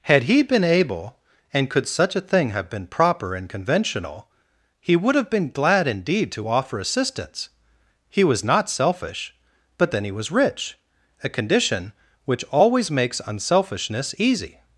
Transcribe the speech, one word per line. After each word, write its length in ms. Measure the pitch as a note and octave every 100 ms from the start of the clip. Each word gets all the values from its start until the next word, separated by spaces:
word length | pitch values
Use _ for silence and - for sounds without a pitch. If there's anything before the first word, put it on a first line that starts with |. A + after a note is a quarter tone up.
Had 200 | - C#3+
he 180 | B2 C4+
been 220 | C#4 B3
able, 540 | F3 F3 E3+ F2 G2+ _ _ _ _
and 160 | C#3 C3+
could 180 | C#3+ -
such 280 | - F3+
a 60 | G3
thing 280 | - F#3+ C3
have 180 | G2+ F2+
been 180 | G#2+ F2+
proper 480 | - E3+ E3+ F#2+
and 120 | F#2 F#2
conventional, 760 | G2+ F#2+ E3+ G#3+ - E2 E2+ - _ _ _ _ _
he 160 | -
would 200 | E3+ G#3+
have 140 | C#4+ A#3
been 220 | A3 D3
glad 360 | - D3 G3 D3
indeed 440 | G2+ F#2+ G3+ B2
to 160 | - G#2+
offer 320 | A#2+ C3 G#2+
assistance; 720 | F#2 B3+ C4 - F2 - - _ _ _ _ _ _
he 140 | -
was 200 | F#3 A2
not 260 | A2 F3+ -
selfish, 680 | - C#3+ F3+ E2 - - _ _ _ _ -
but 140 | -
then 120 | G#2+
he 80 | G2+
was 200 | G2+ G#2
rich, 460 | G3+ C#4 - - - _ _ _ _
a 60 | C3+
condition 640 | - G#2+ A3+ - G2 F#2+ _ _ _
which 180 | - B2
always 440 | - C#3+ A3 B3 G3
makes 320 | C#3 B2 -
unselfishness 920 | - G#2+ - F3+ F#3+ F#2+ - G#2+ C#3 -
easy. 440 | A#3 A#3+ D#2+ - _